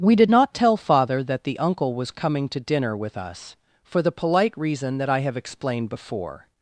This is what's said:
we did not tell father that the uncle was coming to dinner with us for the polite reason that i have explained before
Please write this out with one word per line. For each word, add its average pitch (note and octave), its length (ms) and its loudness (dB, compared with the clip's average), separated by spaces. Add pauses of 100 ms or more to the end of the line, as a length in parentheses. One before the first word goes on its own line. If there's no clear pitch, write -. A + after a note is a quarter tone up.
we A3 120 6
did G#3+ 160 6
not B3 260 4
tell A3+ 220 4
father C3 480 2
that B2+ 180 -4
the C3+ 160 -6
uncle D#3 340 -2
was B2 200 -6
coming C#3+ 380 -2
to C3+ 100 -6
dinner B2 360 -2
with G#2+ 200 -8
us F2+ 400 -14 (260)
for - 180 -2
the E3 120 0
polite F#3 440 0
reason C#3 440 -4
that C#3 100 -2
i C3+ 120 0
have C3+ 140 -4
explained A#2+ 540 -6
before F2+ 580 -10 (140)